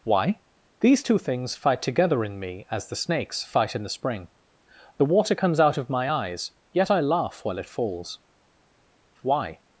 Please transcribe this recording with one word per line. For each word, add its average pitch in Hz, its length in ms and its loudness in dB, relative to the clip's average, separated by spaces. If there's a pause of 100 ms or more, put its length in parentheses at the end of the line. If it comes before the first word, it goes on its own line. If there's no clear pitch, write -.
Why? 110 360 2 (400)
These 254 240 6
two 220 140 2
things 127 380 -4
fight 131 260 0
together 143 420 2
in 101 160 -6
me 92 320 -10
as 107 160 -6
the - 80 -10
snakes - 480 -4
fight - 320 0
in 104 80 -4
the 101 60 -10
spring. 104 400 -6 (680)
The 139 80 4
water 190 300 2
comes 165 240 2
out 151 180 4
of 131 120 -6
my 131 220 -2
eyes; 101 420 -6 (200)
yet 185 180 0
I 196 100 4
laugh 147 440 -2
while 95 140 -4
it 95 100 -10
falls. 92 520 -6 (1040)
Why? 123 380 -2 (200)